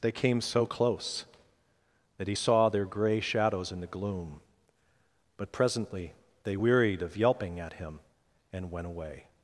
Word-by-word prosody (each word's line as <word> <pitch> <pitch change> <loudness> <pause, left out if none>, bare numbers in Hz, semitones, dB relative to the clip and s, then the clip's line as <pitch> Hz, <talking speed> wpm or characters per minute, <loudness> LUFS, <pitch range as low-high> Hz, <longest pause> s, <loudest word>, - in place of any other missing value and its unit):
They 115 - +1
came 120 -1 +1
so 120 +1 +2
close 120 +1 -1 0.9
that 95 - -7
he 100 - -2
saw 110 +2 +5
their 100 -2 0
gray 110 +3 0
shadows 105 -4 0
in 90 -1 -9
the 90 - -9
gloom. 90 -5 -7 1.0
But 100 -1 -9
presently 105 -9 -1 0.3
they 100 -1 -3
wearied 115 -2 +4
of 90 +4 -7
yelping 105 -6 +2
at 80 -2 -10
him 75 -1 -12 0.5
and 90 -2 -8
went 85 0 -8
away. 85 -3 -11
100 Hz, 155 wpm, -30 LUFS, 90-115 Hz, 1.0 s, saw